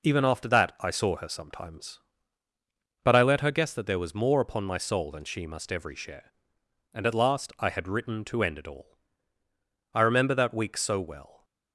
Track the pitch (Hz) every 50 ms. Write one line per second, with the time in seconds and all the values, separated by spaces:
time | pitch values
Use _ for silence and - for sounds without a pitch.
0 | - 156 143 143 135 131 123 - - 117 120 117 95 - - - - 90 - -
1 | 113 101 85 - - 80 - - 78 76 - - 92 87 82 80 - - - _
2 | _ _ _ _ _ _ _ _ _ _ _ _ _ _ _ _ _ _ _ _
3 | _ 123 120 123 123 131 143 135 139 147 139 165 160 - - 123 101 101 98 90
4 | 87 80 80 104 117 131 147 139 120 - - 110 101 95 92 87 - - 110 95
5 | 80 73 73 76 73 - - - 87 78 80 80 - - 92 87 - 80 - -
6 | - - - - _ _ _ _ _ _ _ _ _ _ _ _ _ _ - 110
7 | 107 117 110 113 120 131 139 139 - - - - - 92 - - 80 92 98 117
8 | - - 113 110 104 - 113 117 104 85 78 71 73 76 71 67 - _ _ _
9 | _ _ _ _ _ _ _ _ _ _ _ _ _ _ _ _ _ _ _ 113
10 | 113 113 120 127 131 135 135 127 123 117 - 110 107 101 - - - - 107 98
11 | 90 80 73 71 - - - _ _ _ _ _ _ _